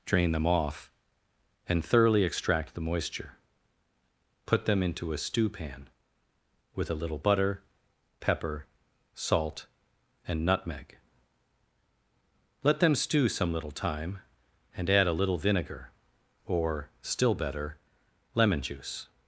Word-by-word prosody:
Drain 90 -3 +3
them 80 0 0
off, 80 -4 0 0.8
and 85 -2 +1
thoroughly 115 -3 +6
extract 80 -2 0
the 85 - -7
moisture; 80 0 -4 1.1
put - - +2
them 105 -3 +3
into 85 -2 -2
a - - -3
stew 110 +9 +1
pan, 70 -8 -10 0.8
with - - -3
a 85 - -1
little 80 -1 -5
butter, 100 +4 +2 0.6
pepper, 75 -1 -2 0.5
salt, 80 -1 -1 0.6
and 80 -2 -2
nutmeg. 85 -6 -2 1.6
Let 150 +2 +4
them 165 -4 +6
stew 140 -1 +3
some 90 -6 0
little 80 -3 -5
time, 80 +7 -4 0.5
and 90 0 -5
add 100 -2 +6
a 85 - 0
little 95 -2 +2
vinegar, 90 -2 -1 0.5
or, 80 -4 -2
still - - +2
better, 75 +2 -5 0.6
lemon 105 -10 +4
juice. 70 +1 -7
85 Hz, 120 wpm, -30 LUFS, 75-100 Hz, 1.6 s, thoroughly